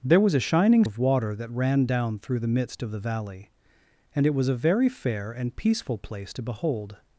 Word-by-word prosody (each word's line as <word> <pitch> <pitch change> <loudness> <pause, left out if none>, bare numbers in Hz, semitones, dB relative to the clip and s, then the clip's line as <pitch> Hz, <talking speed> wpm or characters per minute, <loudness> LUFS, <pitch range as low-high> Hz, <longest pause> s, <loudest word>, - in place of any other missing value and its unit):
There 165 +8 +7
was 205 -1 +4
a 140 - +4
shining 210 - +5
of 110 - -2
water 125 -4 +1
that 115 +2 -9
ran 130 +2 +2
down 120 -3 -1
through 120 +4 -4
the 115 - -4
midst 125 +2 -2
of 120 - -5
the 110 - -6
valley, 105 -3 -7 0.6
and 140 0 +3
it 150 - +3
was 135 -1 +1
a 135 - +2
very 175 - +3
fair 115 - -5
and 120 0 -6
peaceful 220 - 0
place 100 -1 -11
to 125 - -8
behold. 110 -3 -4
125 Hz, 215 wpm, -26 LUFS, 110-140 Hz, 0.6 s, There